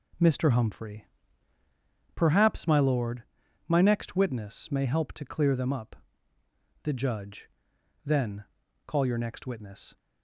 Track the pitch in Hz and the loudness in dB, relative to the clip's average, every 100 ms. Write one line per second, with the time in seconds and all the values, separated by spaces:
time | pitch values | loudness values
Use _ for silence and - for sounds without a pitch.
0 | _ - 170 - 156 120 113 - 110 107 | _ 2 4 4 2 4 2 -2 -12 -12
1 | _ _ _ _ _ _ _ _ _ _ | _ _ _ _ _ _ _ _ _ _
2 | _ - 165 170 214 - - 147 135 123 | _ 0 2 4 2 2 2 4 4 0
3 | 120 120 - _ _ _ - 170 196 208 | -2 -6 -12 _ _ _ 0 4 4 2
4 | - 185 190 123 104 - - 139 135 156 | -2 0 0 -2 -6 -12 -6 -2 0 -2
5 | 147 - 139 - 143 127 127 135 110 - | -2 -8 -10 0 0 2 -2 -4 -8 -18
6 | _ _ _ _ _ _ _ _ - 131 | _ _ _ _ _ _ _ _ -6 -2
7 | 131 107 101 101 - _ _ _ _ _ | -4 -4 -8 -16 -20 _ _ _ _ _
8 | 139 147 113 101 - _ _ _ - 147 | -2 0 0 -6 -14 _ _ _ -4 0
9 | 131 117 117 - 127 113 101 98 - - | 0 0 -4 -6 -10 -10 -12 -14 -16 -18
10 | _ _ | _ _